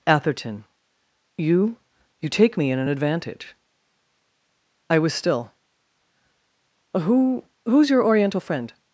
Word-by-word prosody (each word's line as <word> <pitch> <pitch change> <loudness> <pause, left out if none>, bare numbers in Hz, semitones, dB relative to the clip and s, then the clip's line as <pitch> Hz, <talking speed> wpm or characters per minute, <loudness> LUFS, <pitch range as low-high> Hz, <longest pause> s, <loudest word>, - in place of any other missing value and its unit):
'Atherton, 135 -9 0 0.7
you 180 +8 +1 0.4
you 155 - -5
take 215 +5 +3
me 140 -4 0
in 130 - -2
an 135 +2 -2
advantage.' 150 +3 -4 1.3
I 165 - +4
was 160 0 +1
still. 120 - -2 1.4
'Who 250 +8 +1 0.2
who's 280 +5 +5
your 255 -4 +4
Oriental 205 -3 +3
friend? 125 -11 -6
165 Hz, 105 wpm, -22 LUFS, 145-220 Hz, 1.4 s, who's